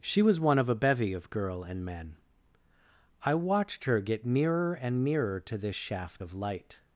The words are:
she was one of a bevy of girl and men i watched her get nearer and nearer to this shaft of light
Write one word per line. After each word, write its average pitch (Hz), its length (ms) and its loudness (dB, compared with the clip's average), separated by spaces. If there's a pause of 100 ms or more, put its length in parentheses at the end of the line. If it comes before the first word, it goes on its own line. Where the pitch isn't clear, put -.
she - 220 2
was 208 160 6
one 151 180 4
of 127 100 4
a 123 80 2
bevy 120 380 2
of 90 160 -8
girl 92 340 -4
and 90 220 -6
men 85 300 -10 (1080)
i 143 120 2
watched 190 500 -2
her 117 160 2
get 107 240 -2
nearer 165 480 2
and 127 300 -2
nearer 131 380 0
to - 180 -8
this 101 160 -4
shaft 92 500 -8
of 90 140 -12
light 98 440 -6 (160)